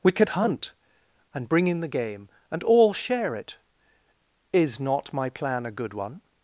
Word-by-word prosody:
We 185 - +7
could 215 +3 +4
hunt - - -1 0.6
and 130 -5 -8
bring 170 +2 +4
in 170 -1 0
the 165 - -4
game 105 -7 -5 0.2
and 160 +2 -5
all 230 -2 +7
share 250 +3 -2
it. - - -11 0.9
Is 155 -9 +3
not 135 +1 -2
my 130 -2 -2
plan 130 -3 -4
a 115 - -7
good 110 0 -7
one?" 105 - -8
140 Hz, 175 wpm, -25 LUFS, 120-180 Hz, 0.9 s, We